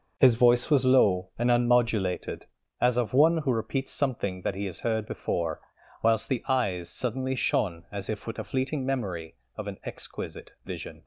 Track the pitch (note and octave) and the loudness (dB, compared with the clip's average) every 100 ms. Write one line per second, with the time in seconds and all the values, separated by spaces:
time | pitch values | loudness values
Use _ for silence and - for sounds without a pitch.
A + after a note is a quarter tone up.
0 | _ _ C3 A#2 A#2+ B2 - C#3 B2+ C3 | _ _ 4 6 4 4 2 2 4 4
1 | G#2+ F#2 - - A#2+ A#2+ A#2+ B2 A#2+ A2 | 4 2 -6 -4 2 2 4 4 4 0
2 | F#2+ F2+ - E2+ - _ _ _ B2 B2 | 0 -2 -6 -8 -10 _ _ _ 0 0
3 | A2+ C3 D#3+ E3+ C3+ A2+ - C3+ C3 - | 0 4 4 2 0 -2 0 -4 -2 -2
4 | C#3 B2 G2+ F#2 G2 F#2+ G2 F2+ A#2+ A2 | -2 0 -4 -2 -4 -2 -4 -4 -2 -2
5 | G#2 A2+ - F#2 E2 D#2 _ _ _ - | -4 -8 -2 0 -2 -4 _ _ _ -2
6 | A2+ A2+ - B2+ - C3 G#2+ F2+ E2+ - | 0 0 -2 -4 0 0 0 -4 -6 -4
7 | A#2+ B2 C3 C3 - C#3 G2+ E2+ - G2+ | -2 -2 -4 -2 0 0 0 -6 -8 -6
8 | G2 A2 - A2+ G#2 C3 C3 D3 C3 C3+ | -4 -4 -6 -6 -4 -4 -2 -4 -2 -2
9 | G#2 E2+ D#2+ _ _ - G2+ F#2+ - - | -2 -6 -8 _ _ -8 -6 -6 -8 -8
10 | - - F2 E2 - _ - F2 E2+ D#2 | -10 -6 -6 -8 -12 _ -8 -6 -8 -12